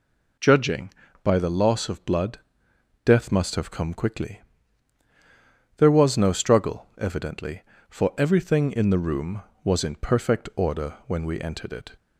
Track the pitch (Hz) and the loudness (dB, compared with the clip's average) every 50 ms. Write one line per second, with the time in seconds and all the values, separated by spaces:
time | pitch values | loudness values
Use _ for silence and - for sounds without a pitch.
0 | _ _ _ _ _ _ _ _ - 143 135 139 123 110 82 - - 101 _ _ | _ _ _ _ _ _ _ _ 4 4 4 4 4 -4 -6 -6 -8 -16 _ _
1 | - _ _ _ _ 101 92 92 87 85 87 92 104 113 113 110 - - 90 - | -20 _ _ _ _ 0 2 2 0 0 0 2 2 2 2 0 -4 -8 -8 -8
2 | _ - 90 85 90 110 - - _ _ _ _ _ _ _ _ _ _ _ _ | _ -2 -2 -2 -2 -4 -6 -14 _ _ _ _ _ _ _ _ _ _ _ _
3 | _ - 117 117 - - 104 95 87 - - - 78 - - - 82 82 85 - | _ 4 4 4 4 0 0 0 0 0 -4 -6 -6 -6 -6 -6 -6 -6 -4 -4
4 | - 110 - - 82 - 98 - _ _ _ _ _ _ _ _ _ _ _ _ | -6 -6 -4 -6 -10 -10 -10 -20 _ _ _ _ _ _ _ _ _ _ _ _
5 | _ _ _ _ _ _ _ _ _ _ _ _ _ _ _ - 151 151 147 156 | _ _ _ _ _ _ _ _ _ _ _ _ _ _ _ 4 4 6 6 6
6 | 147 139 123 120 101 95 87 - - - 117 110 - 82 76 - - _ _ - | 4 4 4 2 2 2 2 0 2 4 4 4 4 -2 -8 -8 -16 _ _ -6
7 | 104 95 - - - 78 - - 76 76 78 - _ _ _ _ _ _ - - | -6 -6 -4 -6 -8 -8 -10 -10 -10 -12 -12 -12 _ _ _ _ _ _ -4 -2
8 | - - - - 143 151 196 180 - - 160 151 147 139 - 117 107 101 95 90 | -2 -2 0 0 0 2 2 0 2 0 0 0 0 0 0 0 2 2 2 2
9 | 85 82 76 69 76 85 101 104 - _ _ _ _ 95 92 87 - 78 71 _ | 0 -2 -4 -4 -4 -8 -10 -12 -14 _ _ _ _ 0 0 0 0 -6 -6 _
10 | - - 127 117 - - 117 - - - _ - 92 80 73 76 76 73 - - | -2 0 0 0 2 0 -2 -2 -2 -10 _ -2 -2 -2 -2 -4 -8 -8 -10 -14
11 | _ - 85 82 80 80 82 - - 80 78 - - - - 62 - - - _ | _ -6 -6 -4 -4 -4 -6 -6 -6 -8 -8 -8 -10 -12 -12 -12 -14 -18 -20 _
12 | _ _ _ | _ _ _